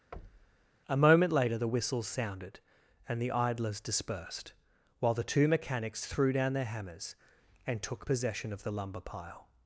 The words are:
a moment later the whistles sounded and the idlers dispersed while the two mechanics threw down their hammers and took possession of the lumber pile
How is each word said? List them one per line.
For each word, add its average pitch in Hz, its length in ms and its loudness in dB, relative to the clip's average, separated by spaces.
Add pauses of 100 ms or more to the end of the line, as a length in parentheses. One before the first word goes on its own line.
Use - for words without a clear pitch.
(880)
a 139 100 0
moment 160 360 8
later 123 240 4
the 113 140 0
whistles 120 360 0
sounded 95 520 -6 (500)
and 117 100 -2
the 123 120 -2
idlers 117 500 0
dispersed - 720 -6 (460)
while 117 160 2
the 117 80 -2
two 147 240 4
mechanics 131 580 -2
threw 135 260 2
down 131 220 0
their 131 180 -2
hammers 95 440 -10 (500)
and 117 160 -2
took - 260 -8
possession 117 480 -2
of 98 120 -8
the 110 80 -2
lumber 98 280 -4
pile - 520 -12 (140)